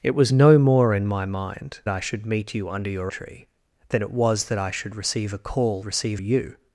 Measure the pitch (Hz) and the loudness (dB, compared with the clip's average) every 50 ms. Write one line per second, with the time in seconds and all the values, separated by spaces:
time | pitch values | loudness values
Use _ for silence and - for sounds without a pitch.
0 | - 139 135 147 135 113 131 131 143 151 156 147 139 135 131 127 123 113 104 98 | 0 0 2 4 4 4 6 6 8 8 8 8 8 6 6 6 4 4 2 0
1 | 101 104 101 98 95 98 98 95 95 95 - - - - - - _ 107 98 95 | 0 0 -2 -2 -2 -4 -4 -6 -6 -8 -10 -12 -14 -14 -16 -8 _ -4 -4 -4
2 | - - - 107 107 110 110 107 104 - - 110 98 85 92 98 101 101 98 95 | -6 -6 -8 -8 -4 -4 -4 -4 -4 -4 -6 -6 -6 -4 -6 -6 -6 -6 -6 -6
3 | 92 95 - - - - - - - _ _ _ _ _ _ _ _ _ - 113 | -6 -6 -8 -10 -14 -16 -18 -20 -20 _ _ _ _ _ _ _ _ _ -4 -2
4 | 104 - - 120 117 113 110 104 - - 117 101 98 95 - - - 104 101 107 | -2 -2 -2 0 2 2 2 0 -2 -4 -4 -4 -4 -4 -6 -8 -10 -10 -12 -8
5 | 98 - - 113 107 101 101 98 _ - - 135 123 113 101 95 101 104 - - | -8 -6 -4 -4 -4 -6 -8 -10 _ -6 -2 -2 0 0 -2 -4 -6 -6 -6 -4
6 | - 110 107 104 98 104 123 131 - - - _ _ _ | -4 -4 -4 -4 -2 0 0 0 -2 -4 -14 _ _ _